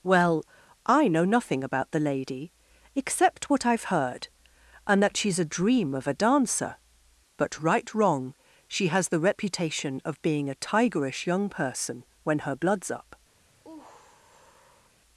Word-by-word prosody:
"Well, 175 -3 +4 0.4
I 290 -1 +6
know 165 -2 +3
nothing 215 - +1
about 135 0 -3
the 160 - 0
lady 140 +1 -4 0.4
except 330 +4 +1
what 265 -3 +2
I've 230 -5 +1
heard 135 -9 -2 0.6
and 205 0 +5
that 205 - +2
she's 195 -4 +1
a 160 -3 -3
dream 200 - +2
of 135 +1 -6
a 140 - +1
dancer. 235 - +2 0.6
But - - -3
right 165 +10 +1
wrong, 155 -12 +1 0.3
she 190 - 0
has 185 0 +1
the 170 - +1
reputation 165 -7 -1
of 160 -3 -7
being 150 -4 0
a 135 - -6
tigerish 185 - 0
young 190 +3 0
person 130 -6 -5 0.2
when 155 -2 0
her 145 -2 -5
blood's 180 - -1
up. - - -11
175 Hz, 140 wpm, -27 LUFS, 140-205 Hz, 0.6 s, I